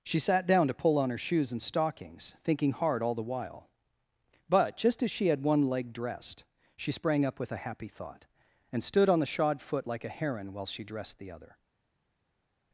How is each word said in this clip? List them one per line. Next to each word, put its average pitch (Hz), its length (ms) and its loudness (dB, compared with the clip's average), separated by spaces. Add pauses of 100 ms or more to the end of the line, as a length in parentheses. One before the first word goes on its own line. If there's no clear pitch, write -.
She - 160 -2
sat 185 280 2
down 180 200 6
to 127 60 -2
pull 156 240 4
on 135 120 2
her 120 80 -4
shoes 143 340 0
and 117 100 -4
stockings, 120 800 -4
thinking 147 280 2
hard 131 320 0
all 117 120 0
the 113 60 -4
while. 110 480 -8 (800)
But, 165 260 4
just - 280 2
as 220 80 0
she - 160 0
had 143 160 2
one 147 240 4
leg 127 260 -2
dressed, 117 500 -8 (320)
she - 160 -6
sprang 147 360 2
up 131 140 -4
with 123 120 -6
a 113 60 -6
happy 110 320 -10
thought, - 380 -14 (440)
and 117 120 -2
stood 196 260 4
on 170 100 4
the 143 60 0
shod 151 340 0
foot 135 280 -4
like 117 180 -6
a 113 60 -6
heron 107 420 -6
while 98 140 -8
she - 180 -10
dressed 107 340 -10
the 95 140 -14
other. 80 260 -20 (1160)